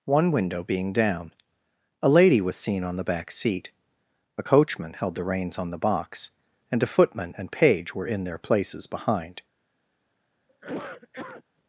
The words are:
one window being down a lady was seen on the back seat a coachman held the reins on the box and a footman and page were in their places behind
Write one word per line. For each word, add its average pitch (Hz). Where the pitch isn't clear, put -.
one 156
window 92
being 95
down 92
a 147
lady 156
was 90
seen 98
on 90
the 90
back 85
seat -
a -
coachman 117
held 90
the 90
reins 92
on 87
the 85
box 92
and 120
a 123
footman 95
and 98
page 95
were 95
in 98
their 85
places -
behind 90